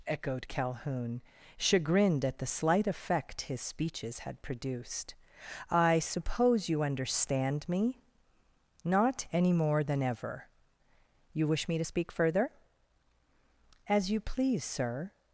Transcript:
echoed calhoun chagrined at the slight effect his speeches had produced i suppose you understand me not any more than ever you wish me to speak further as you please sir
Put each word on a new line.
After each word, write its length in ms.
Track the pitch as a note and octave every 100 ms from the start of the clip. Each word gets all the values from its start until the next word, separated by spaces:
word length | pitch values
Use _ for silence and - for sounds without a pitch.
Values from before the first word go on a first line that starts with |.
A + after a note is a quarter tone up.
| -
echoed 400 | - C#3+ C3 -
calhoun 720 | - B2+ A#2+ D3 C3 A#2 A#2+ - - - -
chagrined 680 | - F#3+ D#3 F#3 G3+ D3
at 140 | C3 -
the 60 |
slight 420 | B2+ - D#3+ F#3 G#3
effect 540 | D#3+ - F3 - -
his 200 | - C3
speeches 580 | - - D#3+ - A2+ -
had 220 | C3 B2
produced 760 | - B2 C3+ B2 A#2+ - - - - - - - -
i 300 | E3+ E3+ E3
suppose 720 | - F3+ - - B3 A#3 F3
you 140 | D#3
understand 840 | D3 C3 B2+ - - C3+ C3 D3 -
me 320 | F3+ A3+ - _ _ _ _ _ _ _ _
not 420 | E3+ F#3+ A#3+ C4 -
any 220 | E3 F3+
more 300 | F3 D3+ D3+
than 180 | C#3+ C#3+
ever 460 | B2+ A#2 A#2 C3 - _ _ _ _ _ _ _ _
you 140 | D#3 D3+
wish 200 | D#3 -
me 100 | E3
to 80 |
speak 280 | D#3+ - E3
further 400 | - E3 F3 C4+ - _ _ _ _ _ _ _ _ _ _ _ _ -
as 220 | G#3 F#3
you 80 | G#3+
please 440 | - - C4 G#3
sir 480 | - - B2 A#2+ F#3 _ _